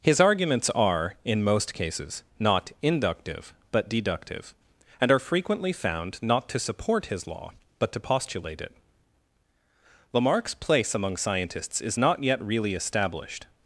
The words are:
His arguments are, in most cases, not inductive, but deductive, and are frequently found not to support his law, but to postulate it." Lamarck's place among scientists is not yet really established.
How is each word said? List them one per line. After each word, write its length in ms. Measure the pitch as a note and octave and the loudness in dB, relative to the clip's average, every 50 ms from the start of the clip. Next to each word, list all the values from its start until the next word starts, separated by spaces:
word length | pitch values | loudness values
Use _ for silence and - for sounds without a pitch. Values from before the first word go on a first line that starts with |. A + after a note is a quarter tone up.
His 180 | - D#3+ D3+ - | 6 4 6 8
arguments 500 | F3+ G3+ G#3 F#3 F#3 D#3+ C3+ A#2 - - | 6 6 6 2 2 0 0 0 0 0
are, 420 | - - A2 G2 F2 D#2+ E2 F#2 - - _ | 2 4 4 4 4 2 -2 -4 -6 -6 _
in 200 | A#2+ A2 G#2+ G#2 | -2 0 2 4
most 320 | G2+ G#2 G#2+ - - - | 4 4 2 2 -2 -4
cases, 480 | - F2+ D#2+ - - D2 D#2 - - _ _ _ _ | -4 -4 -4 -4 -8 -8 -10 -10 -14 _ _ _ _
not 320 | A2 G#2+ G2 F2+ - - - _ | 2 4 4 4 0 -4 -12 _
inductive, 720 | - D3 E3+ D3+ A2 F2+ E2 - _ F2+ D#2 - - - - _ _ _ | 0 0 0 2 0 0 -2 -4 _ -10 -8 -8 -12 -16 -20 _ _ _
but 200 | - A2+ - G#2 | 0 0 0 0
deductive, 640 | A#2 A2+ G#2 G#2 E2+ - - - - - - - _ _ _ _ _ _ _ _ - - | -2 -2 0 0 -4 -4 -6 -12 -12 -12 -12 -16 _ _ _ _ _ _ _ _ -2 0
and 100 | B2+ B2 | 4 4
are 80 | C3+ C3 | 4 4
frequently 540 | - - E3+ F3+ F3 - G#3 - F#3 F#3 F3+ | 4 0 -2 -2 0 -2 -4 -2 -2 -4 -4
found 460 | - - F#2+ E2 E2 E2+ F#2 - - | -2 -2 -2 -2 -2 -6 -6 -8 -6
not 260 | - A2+ A#2 B2 - - | 0 2 2 2 2 -2
to 100 | - B2 | -6 -4
support 480 | - - G#2+ - - - A3+ G#3+ - | -4 -4 -6 -4 -2 0 0 0 0
his 200 | - G#2 F2+ - | -4 -8 -8 -6
law, 240 | E2 E2 F2 E2+ F2+ - - _ _ _ _ | -10 -12 -12 -12 -16 -16 -20 _ _ _ _
but 120 | A#2 G#2+ | -2 -2
to 80 | - A2 | -2 -10
postulate 640 | - - C3 C3 - - - F#2 E2+ D#2+ D#2 - | -2 0 0 0 0 -4 -8 -8 -8 -8 -10 -10
it." 120 | - - - _ _ _ _ _ _ _ _ _ _ _ _ _ _ _ _ _ _ _ _ _ _ _ - _ _ _ - | -12 -12 -14 _ _ _ _ _ _ _ _ _ _ _ _ _ _ _ _ _ _ _ _ _ _ _ -20 _ _ _ 0
Lamarck's 400 | A#2+ B2 C3 E3 A#3 - - - | 2 4 4 2 2 0 -4 -10
place 420 | _ - - D#3 C3+ G#2+ - - | _ 0 2 4 4 4 0 -2
among 220 | A2 G2 G2 F#2 | -2 -2 -2 -2
scientists 640 | - - G#2+ G2 F#2 F2+ F2 - E2 - - - - | -2 -2 0 0 0 -2 -2 -6 -8 -8 -6 -8 -6
is 180 | - A#2 - | -4 -2 0
not 240 | A#2+ B2 D3+ F3 - | 2 2 2 2 2
yet 200 | C#3 C3 C3 A#2 | 0 0 0 0
really 340 | A2 G#2 A2 A#2 G#2+ G#2 F#2+ | -2 -2 -2 0 0 -2 -2
established. 720 | E2+ - - - G#2+ G2+ F#2 - D2+ - - - - - _ _ _ _ | -4 -4 -2 0 0 0 0 -2 -6 -10 -12 -14 -14 -16 _ _ _ _